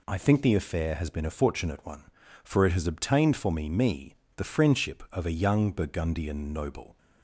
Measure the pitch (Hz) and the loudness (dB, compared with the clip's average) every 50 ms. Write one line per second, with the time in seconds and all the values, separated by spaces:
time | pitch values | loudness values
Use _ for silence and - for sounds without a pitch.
0 | _ - 98 90 - 147 143 139 - 123 107 98 - - - 85 80 80 78 78 | _ -4 -6 0 4 4 4 6 6 4 4 4 2 0 -4 -2 -2 -2 -2 -4
1 | 85 80 - 82 78 80 - - 131 123 - - - 80 71 - _ 80 76 76 | -4 -4 -4 -4 -4 -4 0 2 2 2 2 0 -6 -6 -6 -8 _ -16 -16 -16
2 | - - _ _ - - - - _ - - 98 95 95 87 92 78 87 78 - | -18 -20 _ _ -20 -20 -20 -20 _ -2 2 4 4 4 4 2 0 -2 -4 -4
3 | - - 139 143 156 156 135 - - 101 82 78 76 78 82 101 131 120 78 67 | -2 2 2 4 4 4 2 2 -2 -2 -2 -2 -4 -2 0 0 0 0 0 -4
4 | 67 - _ _ _ _ _ - - - - - 156 151 135 - - - 69 - | -10 -18 _ _ _ _ _ -8 -8 -4 0 2 4 4 4 2 0 -6 -8 -14
5 | - - - 95 80 85 82 82 98 98 104 107 107 104 82 - 82 71 - 90 | -18 -8 -8 -4 -4 -2 -2 0 2 2 2 2 0 0 0 -2 -4 -4 -2 -4
6 | 82 82 80 80 78 73 73 73 73 73 76 78 76 71 67 - - - - _ | -2 -2 -2 -2 -4 -6 -6 -6 -6 -6 -6 -6 -6 -6 -10 -12 -18 -18 -20 _
7 | _ _ _ _ | _ _ _ _